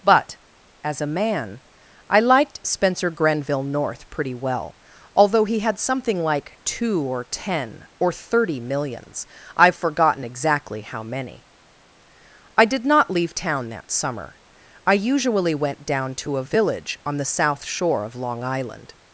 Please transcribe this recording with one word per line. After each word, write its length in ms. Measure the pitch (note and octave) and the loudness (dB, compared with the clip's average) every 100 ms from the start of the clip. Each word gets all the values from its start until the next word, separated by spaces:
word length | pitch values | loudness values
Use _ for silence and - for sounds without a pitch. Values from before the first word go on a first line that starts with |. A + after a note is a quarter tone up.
But, 340 | G3 E3 - - _ _ _ _ | 6 6 4 -18 _ _ _ _
as 180 | D3+ C#3+ | -6 -4
a 60 | D3 | -4
man, 540 | D#3+ A3 F#3 G#2+ A2 _ _ - - - | -2 -2 -2 -6 -12 _ _ -20 -20 2
I 100 | G3+ | 4
liked 460 | A#3 C4 D4+ - | 6 4 4 -4
Spencer 440 | - - F#3+ F3+ F3 | -8 0 0 0 -4
Grenville 540 | D#3+ D#3 D3+ C#3+ C#3 | 2 2 2 0 -2
North 460 | C#3 C#3+ C3 A#2+ - | -2 -2 -2 -6 -12
pretty 240 | - C3+ | -6 -6
well, 440 | B2 C3 B2 D#2 - - - - | -4 -4 -4 -6 -14 -20 -20 -2
although 300 | - G3+ A3 | 4 6 6
he 140 | G#3 A3+ | 2 0
had 200 | A3 G3+ | -2 -2
something 440 | - C4+ A#3+ F#3 | -2 -2 -2 0
like 360 | D#3+ D3 - - | 0 0 -4 -10
two 380 | - - A#3 F#3+ | -10 -4 -2 0
or 220 | C#3 B2+ | -2 -4
ten 640 | A#2+ - - E3+ A#2+ F#2+ - _ | -6 -8 -4 -4 -4 -12 -20 _
or 140 | F3+ | -2
thirty 480 | E3 - A#3 A3 C3+ | -2 0 0 0 -4
millions 680 | A#2+ C#3 D3 A#2+ - - - - - - | -4 -4 -4 -8 -12 -14 -14 -18 -10 4
I've 180 | F3+ | 4
forgotten 500 | - E3+ D3+ D#3+ C#3 | 4 -4 2 2 2
exactly 580 | A#2+ B2 D#3 D3 - G#2+ | -8 -4 0 0 -2 -12
how 220 | G#2 A#2 | -8 -10
many. 460 | A2+ C3 B2 A#2+ _ _ _ _ _ _ _ - - - - - | -8 -8 -8 -14 _ _ _ _ _ _ _ -20 -20 -20 -4 2
I 80 | |
did 200 | A3 C4 | 4 2
not 260 | B3+ D4+ - | 4 4 4
leave 240 | F#3 E3+ | 0 -2
town 340 | - F3+ C#3+ A#2 | -4 -4 -4 -6
that 220 | A2 - | -12 -6
summer. 480 | - C#3+ A2+ D2 - _ _ - - | -4 -4 -6 -12 -18 _ _ -20 -4
I 80 | - | 2
usually 600 | G3+ A3 C#4 B3 G#3 F3 | 2 2 0 2 2 0
went 300 | D3+ D3 - | 0 -2 -4
down 300 | C#3+ C3+ C3 | -4 -2 -2
to 220 | C3 D3 C#3 | -6 -4 -4
a 60 | |
village 580 | C3 A3 G3 G2+ D#2 - D3 | 0 2 2 -2 -8 -8 -6
on 100 | C#3+ | -4
the 80 | |
south 400 | C3+ - D3+ C#3 | -4 0 0 0
shore 400 | - - F3 B2 | -6 -2 0 0
of 100 | G#2+ | -4
Long 280 | B2 B2 A#2+ | -6 -6 -4
Island. 520 | B2+ C3 B2 G#2+ A2+ - _ | -4 -4 -6 -10 -20 -20 _